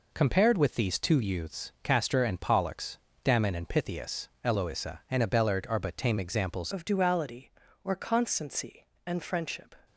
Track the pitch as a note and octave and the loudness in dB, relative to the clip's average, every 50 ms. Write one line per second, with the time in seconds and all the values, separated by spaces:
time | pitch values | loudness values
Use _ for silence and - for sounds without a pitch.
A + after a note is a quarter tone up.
0 | _ _ _ - D3 B2+ - F#3+ G#3 A#3+ A#3 F#3+ D3 C3 - - G#2+ F#2 - - | _ _ _ 2 2 4 6 6 6 6 6 4 4 2 4 0 0 0 0 -2
1 | - - D#3+ C3+ G#2+ G2 F#2+ F2 D#2+ D#2 - - - - _ _ _ - C#3 A#2+ | 2 4 4 4 4 2 0 -2 -2 -6 -8 -12 -12 -12 _ _ _ 0 0 2
2 | - - - C3 B2 A2+ F#2 - - - A#2 G2 F2 E2 - - - - - _ | 2 2 0 2 2 0 -2 -4 2 2 4 4 4 0 -6 -8 -12 -12 -12 _
3 | _ _ _ _ _ C#3 B2 A2+ G#2+ G2+ F2+ E2+ E2+ - - D#3 - - F2+ D#2 | _ _ _ _ _ 2 4 4 4 2 0 -2 -4 0 -2 -2 -2 -2 -6 -6
4 | A#1+ - - - - _ _ _ - B2 A2+ G#2 F2+ E2+ - - - - F2+ - | -6 -8 -8 -10 -10 _ _ _ -2 0 0 0 0 -2 -4 -6 -8 -8 -10 -12
5 | _ _ C3 B2 A#2 G2 - A#2 A2 G#2+ G2 F#2+ - - A2+ G#2+ F#2 F#2 - - | _ _ 0 0 0 2 2 2 2 2 0 -2 -2 -2 -2 -2 -2 -4 -6 -2
6 | - B2 A2 G#2 F#2 F2 - A2 F#2+ F#2 - F#2 E2+ - G3 F3+ - - G#3 F#3+ | 0 0 0 0 -2 -2 0 -2 -2 0 -2 -6 -6 -4 -6 -8 -2 -2 0 2
7 | F#3 F3+ F3+ F3 D3+ - A#2 B2+ - _ _ _ - - _ _ _ F#3+ F#3+ - | 2 2 2 0 -2 -4 -8 -14 -16 _ _ _ -20 -20 _ _ _ -6 -4 -4
8 | - - A3+ A#3 A#3+ - - - D#3 C#3 - - - - - - _ _ _ _ | -2 0 2 2 2 0 -2 -6 -6 -6 -6 -8 -8 -8 -14 -18 _ _ _ _
9 | _ F3+ F3 F3 - - - D3 - - - - - _ - - _ _ _ | _ -6 -6 -4 -4 -2 -2 -2 -2 -4 -8 -10 -12 _ -20 -20 _ _ _